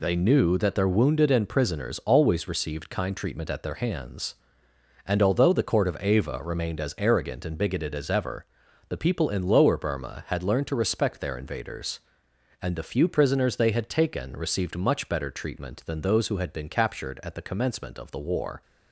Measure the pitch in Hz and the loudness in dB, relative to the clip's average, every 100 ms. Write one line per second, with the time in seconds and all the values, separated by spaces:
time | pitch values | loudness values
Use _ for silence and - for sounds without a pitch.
0 | 82 87 95 143 87 90 104 - 98 92 | 0 2 4 4 4 2 2 2 2 4
1 | 135 151 147 127 104 135 113 78 62 62 | 4 4 4 2 2 0 0 -2 -6 -6
2 | - 131 131 85 - 82 - 78 - - | 4 4 6 2 -2 -6 -4 -6 -6 -4
3 | 92 98 92 82 80 76 - 73 120 78 | -4 -2 -6 -4 -6 -4 -6 -4 -4 -4
4 | 62 64 - - _ _ _ _ _ _ | -8 -10 -10 -10 _ _ _ _ _ _
5 | - 101 98 92 143 160 - 110 92 78 | -2 4 4 6 4 4 2 2 2 0
6 | 98 110 80 65 76 85 82 78 76 - | 2 2 2 -4 -2 -2 -2 -4 -6 -2
7 | 104 107 71 60 80 78 101 87 76 73 | 2 2 0 -8 -8 -2 -2 -2 -4 -6
8 | 78 101 76 55 _ _ _ _ _ - | -2 -2 -2 -10 _ _ _ _ _ -2
9 | 175 180 160 101 90 120 143 80 78 69 | 0 2 0 0 4 6 6 4 -2 -4
10 | 62 - - 90 92 120 143 123 113 - | -8 -12 -4 -2 0 0 0 -2 -2 0
11 | 135 - 76 64 71 67 62 57 - - | -2 -2 -6 -6 -8 -8 -8 -10 -10 -12
12 | _ _ _ _ _ _ 92 82 - 117 | _ _ _ _ _ _ -4 -2 -2 2
13 | 120 - 139 135 127 - 113 110 110 - | 4 4 4 4 0 2 2 2 -2 0
14 | 160 73 65 76 80 - 90 90 101 139 | 0 -2 -8 -6 -4 -2 -2 0 0 -2
15 | - 82 71 - 80 65 65 - - 80 | -2 -4 -4 -6 -8 -8 -10 -10 -6 -4
16 | 90 110 107 92 87 80 78 - 113 - | 2 2 2 -2 -2 -6 -4 0 0 -2
17 | 67 67 87 - - 95 127 - 60 - | -8 -8 -10 -10 -6 -2 -2 -4 -10 -10
18 | - 69 78 90 - - _ _ _ | -10 -8 -2 -2 -4 -10 _ _ _